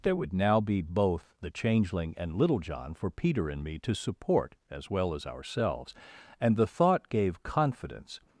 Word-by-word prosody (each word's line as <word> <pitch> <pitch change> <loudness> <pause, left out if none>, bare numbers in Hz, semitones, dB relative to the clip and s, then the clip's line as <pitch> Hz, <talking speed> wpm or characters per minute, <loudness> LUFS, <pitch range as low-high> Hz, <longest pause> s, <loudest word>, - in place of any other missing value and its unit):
There 195 -2 +3
would 180 - -4
now 105 +3 +5
be 105 -2 0
both 85 0 0
the - - -8
Changeling 95 -8 0
and 85 -2 -6
Little - - +4
john 65 +6 -8
for 80 - -5
Peter 170 - 0
and 70 0 -7
me 80 +1 -7
to - - -2
support - - -1
as - - -12
well 90 -4 0
as 75 -1 -8
ourselves, 60 -1 -4 0.5
and 115 -2 +4
the 110 +1 +5
thought 175 +6 +3
gave 100 -6 0
confidence. 150 -5 -2
95 Hz, 180 wpm, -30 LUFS, 80-115 Hz, 0.5 s, now